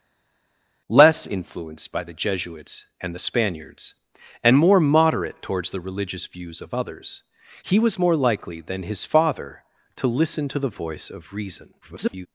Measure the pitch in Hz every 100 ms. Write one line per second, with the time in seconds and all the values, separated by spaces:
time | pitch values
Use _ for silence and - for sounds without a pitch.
0 | _ _ _ _ _ _ _ _ _ 117
1 | 156 156 - 98 85 90 80 78 - 85
2 | 85 85 107 95 87 80 73 - - _
3 | 92 85 - 123 107 82 71 - - _
4 | _ _ - - 120 135 170 196 147 156
5 | 160 117 82 - - 95 87 95 90 95
6 | 98 92 - 92 87 80 85 123 90 80
7 | - - _ _ - - - 202 226 196
8 | 180 160 127 107 - 82 - 95 92 104
9 | - 156 160 - 69 - _ _ _ -
10 | 127 120 160 - 143 143 131 95 82 78
11 | - 92 - 101 101 - 78 _ - 82
12 | - 92 90